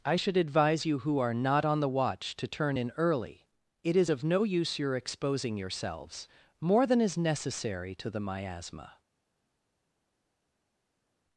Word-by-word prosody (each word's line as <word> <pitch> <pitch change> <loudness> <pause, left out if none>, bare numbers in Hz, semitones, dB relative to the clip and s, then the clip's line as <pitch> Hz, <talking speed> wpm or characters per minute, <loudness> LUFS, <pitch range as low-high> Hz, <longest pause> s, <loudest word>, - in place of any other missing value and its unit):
I 150 +5 +2
should 190 +2 +1
advise 155 -1 +3
you 150 -4 +1
who 145 +1 0
are 120 -2 0
not 135 +5 +2
on 150 0 +2
the 140 - +1
watch 130 -7 -2
to 125 - -5
turn 145 -4 -1
in 120 -1 -2
early; 160 - -1 0.3
it 170 +2 0
is 180 -4 +5
of 155 -2 0
no 185 +6 +3
use 175 -8 0
your 140 -3 -1
exposing 130 -3 -3
yourselves 95 -1 -7 0.3
more 205 +10 +5
than 250 -3 +4
is 205 -7 +1
necessary 120 - -3
to - - -7
the 110 - -6
miasma." 95 -3 -9
145 Hz, 155 wpm, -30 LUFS, 120-165 Hz, 0.3 s, is